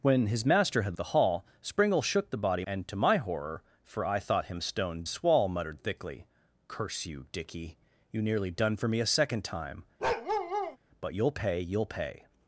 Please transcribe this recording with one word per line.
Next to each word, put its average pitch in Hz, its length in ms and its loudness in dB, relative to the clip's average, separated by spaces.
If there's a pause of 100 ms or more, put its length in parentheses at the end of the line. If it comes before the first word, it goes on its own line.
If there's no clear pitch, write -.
When 135 260 6
his 113 200 0
master 170 340 4
had 98 160 -2
the - 180 -4
hall, 95 300 4 (160)
Springle 196 420 2
shook - 280 0
the 104 120 -4
body 92 220 2
and 98 220 -4
to - 80 -10
my 160 220 4
horror, 80 440 -4 (220)
for - 220 -6
I 101 140 0
thought 95 280 0
him 87 120 -6
stone 85 440 -4
Swall 135 460 4
muttered 80 320 -4
thickly: 85 440 -6 (420)
"Curse - 380 -6
you, 71 260 -10
Dicky, 82 460 -8 (340)
you 110 100 -2
nearly 107 300 0
done 107 240 2
for 113 140 -2
me 113 100 0
a 113 60 0
second 123 400 0
time, 73 400 -8 (1160)
but 80 120 -6
you'll 113 180 2
pay, 92 300 -2
you'll 95 240 -2
pay." - 380 -8 (240)